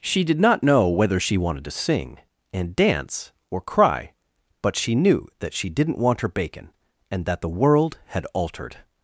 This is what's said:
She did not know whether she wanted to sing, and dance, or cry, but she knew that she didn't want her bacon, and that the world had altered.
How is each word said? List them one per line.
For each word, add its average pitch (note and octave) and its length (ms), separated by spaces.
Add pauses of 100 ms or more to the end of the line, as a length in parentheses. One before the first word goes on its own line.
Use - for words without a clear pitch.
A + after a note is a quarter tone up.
She - 220
did D#3 160
not G#3+ 240
know C3 260
whether F#2 300
she - 180
wanted E2 280
to D2+ 60
sing, E2+ 460 (340)
and F2+ 240
dance, C#3 560 (200)
or F2+ 100
cry, A#2 500 (500)
but G2+ 140
she A#2 200
knew D3 320 (120)
that E2+ 140
she - 160
didn't D3+ 280
want A#2+ 240
her A2+ 60
bacon, - 440 (400)
and F2+ 140
that F2 180
the E2+ 80
world D3 480 (100)
had - 260
altered. - 440 (260)